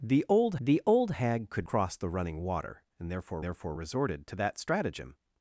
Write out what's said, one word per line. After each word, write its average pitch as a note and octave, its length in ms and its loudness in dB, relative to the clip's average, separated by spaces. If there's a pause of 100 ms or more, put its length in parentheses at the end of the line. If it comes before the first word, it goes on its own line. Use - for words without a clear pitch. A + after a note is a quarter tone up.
The B2+ 260 4
old G#3+ 300 4
the C#3 260 4
old A#3 240 6
hag A#2 380 0
could F#2 200 -4
cross F#2+ 320 0
the F#2 120 -4
running E2+ 320 -2
water, F2 440 -4 (140)
and E2+ 140 -6
therefore F2+ 320 -6
therefore F2 320 -6
resorted E2 520 -4
to - 100 -12
that G2+ 200 -2
stratagem." C3 600 -4 (240)